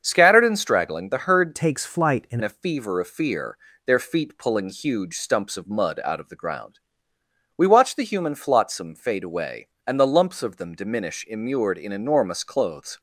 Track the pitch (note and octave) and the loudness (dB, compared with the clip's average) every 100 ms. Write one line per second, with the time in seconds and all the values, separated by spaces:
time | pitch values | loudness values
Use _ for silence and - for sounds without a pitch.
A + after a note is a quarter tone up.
0 | - - F3 A3 A#3 G#3 - G2+ E2+ D#2+ | 0 6 8 8 4 -2 0 0 0 -6
1 | F#2+ C3 - F#3 E3+ - D#3+ C3+ - - | -6 -6 2 2 2 0 -2 -2 -6 0
2 | D#3+ B2+ _ A#2 G#2 _ F#3 D3 G#2+ F2+ | 0 0 _ -4 -4 _ -6 -6 -2 -4
3 | F2+ - D3+ E2+ A#1+ - _ _ - B2 | -4 -4 -4 -2 -6 -12 _ _ 0 0
4 | - E3+ D3 _ B2 A2 F#2+ - D3+ A2+ | 2 -2 -2 _ -2 -2 -2 -6 -4 -4
5 | F2+ - - A2 G2+ G2 F2+ G#2+ F2+ D#2+ | -6 -10 -2 -2 -2 -12 -6 -2 -2 -2
6 | - D#2+ D#2 F2 E2 C#2 G#1+ _ _ _ | -6 -6 -10 -10 -8 -8 -12 _ _ _
7 | _ _ _ _ _ - F#3 A3+ B3+ - | _ _ _ _ _ 0 6 6 6 -2
8 | A#3 G3 D#3+ C#3+ - B2 G#2 - E2 E2+ | -4 -2 -4 -4 2 2 2 -6 -12 -8
9 | B2 G2 F2+ E2+ D2 A#1 - _ - C3+ | -6 -4 -4 -6 -6 -10 -18 _ -6 2
10 | C3+ D#3 F3+ - A#2 - F2 E2 G2+ A#2 | 4 4 2 -2 -8 -8 -14 -10 -6 -4
11 | F2 - - A2 A#2 C3+ G#2 F2 F2 G2+ | -6 -10 -12 -8 -4 -2 -2 -2 -6 -6
12 | A#2+ D3 G2 E2+ - - G#2 D2 - - | 2 2 2 -4 -4 -2 -2 -4 -16 -18